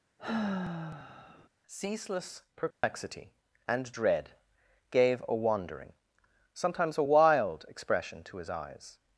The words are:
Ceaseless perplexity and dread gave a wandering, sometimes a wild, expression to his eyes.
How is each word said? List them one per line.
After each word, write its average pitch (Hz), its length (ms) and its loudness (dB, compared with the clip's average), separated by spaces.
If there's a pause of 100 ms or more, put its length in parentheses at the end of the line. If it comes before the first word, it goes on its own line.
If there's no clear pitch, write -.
(1700)
Ceaseless - 760 -8 (120)
perplexity - 760 -6 (340)
and 123 280 -2
dread 95 400 2 (580)
gave 127 400 4
a 113 60 2
wandering, 101 580 -2 (640)
sometimes 175 420 0
a 156 60 2
wild, 143 680 6
expression 87 560 -2
to - 140 -14
his 85 120 -10
eyes. 73 480 -10 (220)